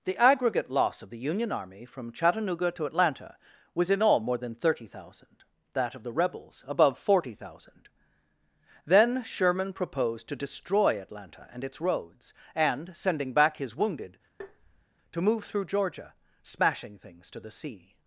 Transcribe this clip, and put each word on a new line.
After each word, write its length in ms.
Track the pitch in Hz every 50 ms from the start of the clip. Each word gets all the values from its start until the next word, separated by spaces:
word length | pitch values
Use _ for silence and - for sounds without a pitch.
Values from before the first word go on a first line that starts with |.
| _
The 140 | 185 180
aggregate 540 | - 233 254 285 269 247 226 185 165 - -
loss 320 | 131 139 120 104 - - 110
of 80 | 95
the 80 | 120 113
Union 320 | 123 143 175 208 233 214
army 340 | 143 110 95 92 95 101 120
from 260 | - - 139 117 117
Chattanooga 600 | 113 - 165 170 185 220 220 196 175 160 175 175
to 160 | 175 - 156
Atlanta 500 | 135 131 170 180 156 135 - - - - _ _ - - _ _ _ _
was 160 | 170 175 165
in 100 | 196 190
all 180 | 214 214 156 117
more 180 | 110 120 123
than 180 | 120 123 120 113
thirty 320 | - - - 156 - 117
thousand 560 | 104 - 104 87 90 - - - _ _ _ - _ _ _ _ _ _
that 200 | 131 123 117 -
of 80 | 123
the 100 | 110 123
rebels 540 | 113 143 175 180 160 92 76 - - - -
above 300 | 127 143 170 160 139 127
forty 380 | - - - 202 185 151 131 104
thousand. 520 | _ 110 90 80 - - - _ - _ - _ _ _ _ _ _ _ _ _ _ _ _ _ _ _ _ - - _
Then 380 | 147 175 202 226 240 247 262
Sherman 520 | 220 - - - 185 180 180 185 190 196 185
proposed 540 | - 185 147 - 135 123 117 117 110 - -
to 120 | 147 123
destroy 580 | 143 131 - - - - 190 208 208 156 113 101
Atlanta 480 | 95 _ 107 104 98 87 - - - - -
and 100 | 127 127
its 160 | 135 - -
roads, 540 | 160 185 165 117 87 85 87 _ - - - _ - - -
and, 420 | 160 156 143 123 131 165 180 165
sending 340 | - - 196 165 143 139 131
back 260 | 117 143 151 156 151
his 180 | - 139 117 110
wounded, 420 | 135 202 220 170 120 104 - - _ _ _ _ _ - - - _ _ _ _ _ _ _ _ _ _ _
to 100 | - 170
move 240 | 180 208 233 220 -
through 200 | - - 202 190
Georgia, 500 | 156 190 202 196 180 - - 85 - _ _ _ _ _ _
"smashing 560 | _ - - - 185 165 143 - - 107 104
things 360 | 98 - 104 85 87 - -
to 100 | - 117
the 100 | 92 110
sea." 460 | - - - 147 113 92 98 _ _ _ _